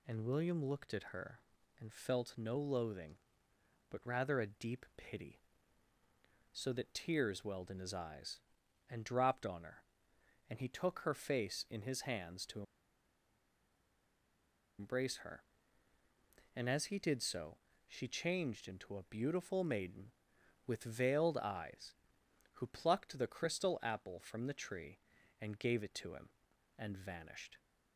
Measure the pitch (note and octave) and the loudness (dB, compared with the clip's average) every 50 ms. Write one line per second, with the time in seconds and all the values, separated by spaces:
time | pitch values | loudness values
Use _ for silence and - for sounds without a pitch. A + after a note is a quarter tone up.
0 | _ - A2+ A2 A2 A#2+ C3+ D3+ E3 F3 F3 E3 C#3+ C3+ C#3+ C#3 - - - G2 | _ -2 -2 0 2 4 4 4 4 4 4 2 2 2 0 -2 -2 -2 -2 -2
1 | - - - F#2 - - B2 - - _ - _ _ _ _ - A#2 G#2+ - - | -2 -4 -6 -6 -6 -6 -10 -14 -20 _ -20 _ _ _ _ -10 -10 -10 -10 -6
2 | - - C3 B2 A#2+ - - - A2 A2 A#2+ C#3+ D3 C#3+ C3+ B2 A#2 A2+ G#2 F#2 | 0 2 2 2 2 -2 -4 -4 -2 0 0 0 2 2 4 4 4 2 0 -4
3 | E2 D#2 E2+ - _ _ _ _ _ _ _ _ _ _ _ _ _ _ - G2+ | -8 -10 -12 -16 _ _ _ _ _ _ _ _ _ _ _ _ _ _ -10 -8
4 | - B2 B2 B2 C3 C#3 D3 C3 A2 G2+ G2+ _ - A#2 B2 - - - _ - | -4 0 2 2 4 4 4 4 2 2 -2 _ -2 -2 -2 -2 -6 -16 _ -14
5 | - - - G#2 - C#2 - - _ _ _ _ _ _ _ _ _ _ _ _ | -10 -8 -8 -6 -8 -10 -14 -18 _ _ _ _ _ _ _ _ _ _ _ _
6 | _ _ _ _ _ _ _ _ _ _ _ - - C3 B2 B2 - - _ - | _ _ _ _ _ _ _ _ _ _ _ -2 0 0 2 2 0 -2 _ -6
7 | - - E3 D3+ B2+ G#2+ F#2+ - - G#2 G2 F#2 F#2 F2+ F#2+ F#2 F#2 F2+ F#2+ F2+ | 0 4 6 6 6 4 2 0 -2 -2 -2 -2 -4 -4 -6 -4 -4 -2 -2 -2
8 | E2+ D#2+ D2+ C#2+ - - - - _ _ _ _ _ _ _ _ _ - B2+ A2+ | -4 -4 -6 -8 -10 -10 -10 -12 _ _ _ _ _ _ _ _ _ -8 -6 -6
9 | A2 - B2 B2 B2+ C3 B2+ - - G#2 F2+ E2+ E2 D#2 - - _ _ _ _ | -4 0 4 6 6 6 4 2 -2 -4 -4 -4 -8 -12 -14 -16 _ _ _ _
10 | _ _ _ _ _ _ _ _ _ _ - - C3 B2 - - - F#3 - - | _ _ _ _ _ _ _ _ _ _ -4 -4 -4 -4 -2 0 0 0 0 2
11 | - D#3+ C#3 - - - C#3+ B2+ G#2 F#2 - - - _ - A2 G2+ B2+ C3 - | 0 0 0 0 2 2 4 4 4 2 -2 -6 -6 _ -6 -4 -2 -2 -2 -2
12 | - C#3 B2 G2+ F2+ E2+ F2+ F#2 - - - G#2+ G2+ _ _ _ _ _ _ _ | -2 -2 -2 -2 -2 -6 -6 -8 -8 -6 -6 -8 -8 _ _ _ _ _ _ _
13 | _ _ _ _ _ _ _ _ _ _ _ _ _ _ _ _ _ _ _ _ | _ _ _ _ _ _ _ _ _ _ _ _ _ _ _ _ _ _ _ _
14 | _ _ _ _ _ _ _ _ _ _ _ _ _ _ _ - G2+ - B2+ B2+ | _ _ _ _ _ _ _ _ _ _ _ _ _ _ _ -12 -4 0 2 2
15 | C3 B2+ - - - - - - _ _ _ _ _ _ _ _ _ _ _ _ | 4 2 0 -4 -6 -10 -12 -12 _ _ _ _ _ _ _ _ _ _ _ _
16 | _ _ _ _ _ _ - - - _ _ C3 A#2+ B2 C3 D3+ - - G3+ G3 | _ _ _ _ _ _ -20 -20 -20 _ _ 0 2 4 4 2 2 0 -2 2
17 | - F3 C#3+ A#2+ - - - F2+ D#2 D2+ - _ _ _ _ _ _ _ - - | 4 4 4 4 2 -2 -2 -2 -4 -6 -10 _ _ _ _ _ _ _ -6 -6
18 | C3 A#2+ - - - E3+ F3+ F#3 E3+ C3 G#2 - - - F#2 F#2+ - - G2+ G2 | -4 -4 -4 -2 0 2 2 2 2 0 -2 -4 -8 -10 -10 -10 -8 -8 -8 -8
19 | F2+ _ - G#2+ A#2 C#3+ E3+ F3+ - - F#3+ F#3+ F#3 D#3+ B2+ G#2 F#2 F2+ F#2+ F#2+ | -8 _ -2 0 2 2 2 2 0 2 2 2 4 4 2 2 0 -2 -6 -10
20 | F#2+ - _ _ _ _ _ _ - - - _ _ - A#2 - - A#2+ G#2+ A2 | -14 -14 _ _ _ _ _ _ -20 -20 -20 _ _ -2 -2 -2 -2 -6 0 4
21 | B2+ B2+ C#3 D3 D#3+ E3+ D3 - - G#2 G2 F2 D#2 C#2 - - - - - _ | 4 6 6 6 4 4 4 2 0 0 -2 -2 -6 -8 -10 -14 -16 -16 -16 _
22 | _ _ _ _ _ _ _ _ _ - _ - B2+ - - - - E3 F3+ G3 | _ _ _ _ _ _ _ _ _ -20 _ -6 -6 -6 -4 2 6 6 6 6
23 | - - - C3+ B2 - - - - D#3+ - - - F#3 E3 - - A#2 A2 G#2+ | 2 -10 0 0 0 0 2 0 0 0 2 4 4 2 2 4 2 0 0 0
24 | _ F#2+ F2+ E2+ - - - A2 A#2+ C3+ C#3+ - - - G2+ F2 D#2 C#2+ - _ | _ -6 -8 -8 -8 -6 -4 -2 -2 -2 -2 -4 -6 -6 -4 -6 -6 -8 -12 _
25 | _ _ _ - - - _ _ A2 G#2+ G#2+ - - A#2+ A#2+ A2+ G#2 G2 - - | _ _ _ -20 -20 -20 _ _ -6 -6 -4 0 2 4 4 4 2 -2 -6 -6
26 | - F2+ D#2+ C#2+ - - _ _ _ _ _ _ _ _ _ - A2+ G#2 G2+ F#2+ | -6 -6 -8 -8 -12 -14 _ _ _ _ _ _ _ _ _ -6 -4 -4 -4 -4
27 | F#2+ G2 F2+ E2+ E2 D#2+ - - - - - - _ _ _ _ _ _ _ | -6 -6 -6 -6 -8 -10 -12 -12 -12 -14 -16 -20 _ _ _ _ _ _ _